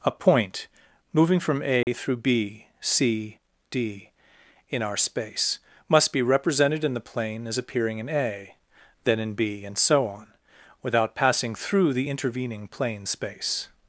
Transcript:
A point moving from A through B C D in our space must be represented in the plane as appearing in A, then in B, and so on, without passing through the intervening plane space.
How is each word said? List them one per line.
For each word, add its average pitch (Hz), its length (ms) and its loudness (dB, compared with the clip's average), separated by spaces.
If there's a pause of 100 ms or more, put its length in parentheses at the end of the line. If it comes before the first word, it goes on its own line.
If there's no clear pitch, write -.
A 135 80 2
point 120 540 2 (480)
moving 165 260 4
from 143 220 -2
A 123 320 2
through 127 240 -2
B 113 480 0 (140)
C 110 580 0 (320)
D 107 400 -6 (640)
in 123 100 -2
our 104 160 -4
space - 640 -4 (280)
must 156 240 4
be 135 120 0
represented 143 600 2
in 135 120 0
the 117 120 -8
plane 113 380 -6
as 113 140 -4
appearing 113 400 -2
in 117 100 -8
A, 110 460 -4 (480)
then 113 160 2
in 110 140 -4
B, 104 300 -2
and 101 140 -10
so 139 300 4
on, 101 180 -10 (560)
without 113 320 2
passing 127 400 2
through 175 400 2
the 131 160 -2
intervening 123 600 -4
plane 107 380 -6
space. - 640 -6 (180)